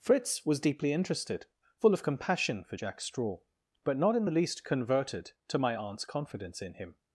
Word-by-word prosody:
Fritz 260 -2 +3
was 150 -2 +4
deeply 145 0 +2
interested: 185 +5 -1 0.3
full 220 -3 +8
of 180 - +1
compassion 145 - 0
for - - -10
Jack - - -6
Straw, - - -3 0.4
but 140 -2 +1
not 205 - +5
in 225 -4 +2
the 170 -3 +1
least 170 0 +2
converted 135 0 0 0.2
to 155 - +1
my 125 -4 +2
aunt's 105 -2 -5
confidence 105 -12 -7
in - - -9
him. - - -12
145 Hz, 185 wpm, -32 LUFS, 130-175 Hz, 0.4 s, full